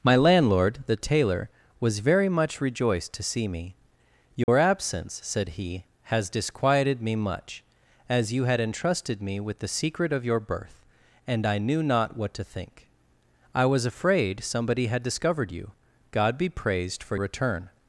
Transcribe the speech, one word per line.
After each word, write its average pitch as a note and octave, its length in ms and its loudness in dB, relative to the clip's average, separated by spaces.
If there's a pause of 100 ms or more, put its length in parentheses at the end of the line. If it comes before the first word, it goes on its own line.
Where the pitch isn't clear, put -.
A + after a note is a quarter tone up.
My B2 120 6
landlord, B2+ 720 6
the A2+ 80 2
tailor, G#2+ 540 0 (300)
was A2 200 0
very F3 280 4
much E3 320 0
rejoiced A#2 540 0
to - 100 -10
see A2+ 240 -2
me: F2 280 -6 (600)
"Your A#2+ 220 2
absence," E3+ 680 0
said G2 260 -4
he, F2+ 340 -8 (220)
"has A2 260 -2
disquieted C3+ 720 0
me A2 120 -2
much, - 480 -6 (460)
as A#2+ 240 0
you C3 120 0
had B2 140 2
entrusted A#2 640 -2
me G2 180 -4
with G#2 200 -6
the F#2+ 80 -6
secret D#3+ 440 -2
of C3 140 -2
your A#2 140 0
birth, - 480 -8 (400)
and A2+ 180 0
I G#2 140 2
knew C#3+ 240 0
not A#2+ 340 0
what G#2 160 -4
to G2+ 100 -8
think; - 440 -12 (680)
I B2+ 140 4
was C3 180 2
afraid A#2+ 580 0
somebody A#2+ 440 0
had A#2+ 160 -2
discovered B2+ 480 -2
you; F2 200 -10 (380)
God A2 260 2
be F3 140 -2
praised F#2 540 -2
for - 140 -6
return." F#2+ 520 -2 (200)